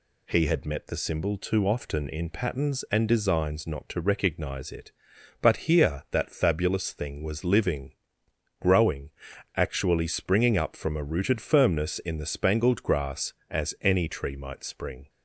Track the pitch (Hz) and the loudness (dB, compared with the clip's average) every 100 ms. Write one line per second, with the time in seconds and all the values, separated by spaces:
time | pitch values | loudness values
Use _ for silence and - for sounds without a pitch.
0 | _ _ - 87 78 78 76 73 - 78 | _ _ 0 2 2 0 -2 -6 -6 -8
1 | - 78 95 101 - 110 98 117 - 76 | -4 -4 -2 -4 0 0 2 0 -2 -4
2 | 73 78 82 - 123 127 147 131 - 110 | -4 -4 -6 -4 -6 -2 -2 -4 -2 0
3 | 113 117 107 82 78 78 - 78 - 87 | 2 2 4 2 0 -4 -6 -8 -6 -2
4 | 87 101 90 78 73 67 67 - - _ | 0 2 0 -2 -6 -6 -8 -12 -16 _
5 | _ - - _ 117 - - 170 107 71 | _ -20 -20 _ 2 2 2 4 4 2
6 | - 82 - - 87 80 90 95 - - | -2 -2 -2 0 2 4 2 0 -4 -6
7 | 73 71 78 76 87 104 95 73 67 _ | -8 -6 -6 -4 2 4 2 -2 -8 _
8 | _ _ _ _ _ _ 87 95 110 69 | _ _ _ _ _ _ 4 4 4 0
9 | 71 _ - - - - 90 - 92 85 | -10 _ -20 -20 -8 -2 0 0 2 2
10 | 82 - - 98 120 98 78 - 80 76 | 0 -4 0 2 2 2 -2 -4 -4 -4
11 | 71 82 98 117 - 147 123 78 76 - | -2 -2 0 -2 2 4 4 2 -2 -4
12 | 85 80 73 - 95 110 120 120 - 73 | -6 -6 -6 -2 0 2 2 0 0 0
13 | 69 67 - _ _ 78 76 - 95 95 | 0 -6 -10 _ _ -4 -4 0 2 2
14 | 82 - 71 69 67 65 - - 73 65 | 0 -4 -6 -6 -10 -10 -14 -10 -10 -10
15 | 71 _ | -16 _